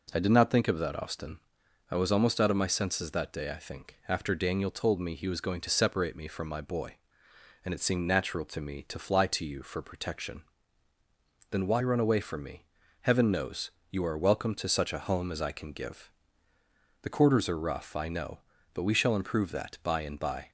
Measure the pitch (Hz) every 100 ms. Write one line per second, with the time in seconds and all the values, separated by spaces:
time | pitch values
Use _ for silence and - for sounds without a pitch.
0 | - 85 98 117 - 123 110 82 76 76
1 | - - 82 80 _ _ _ _ _ 90
2 | 92 101 117 - 104 101 95 - 98 -
3 | 82 85 76 - 73 78 - 69 - -
4 | - 92 - 85 90 95 98 - 113 92
5 | 87 76 95 85 - 90 - - 110 95
6 | 85 - 78 - 80 76 76 85 - -
7 | _ _ _ - - _ 92 82 - 90
8 | 87 95 - 87 76 - 73 71 - -
9 | - 95 95 - 78 69 - 80 - -
10 | - 82 - - - _ _ _ _ _
11 | _ _ _ _ - - 98 120 127 120
12 | 113 107 - 76 69 - _ _ _ _
13 | - 120 113 87 69 113 - _ _ 95
14 | 85 78 92 107 120 107 98 - 90 78
15 | - 92 90 78 76 - 78 71 - -
16 | - _ _ _ _ _ _ _ _ _
17 | - - 147 127 95 82 80 - - -
18 | 80 85 73 - _ _ _ - 92 110
19 | 127 104 92 113 98 71 - - 85 82
20 | 76 76 73 67 -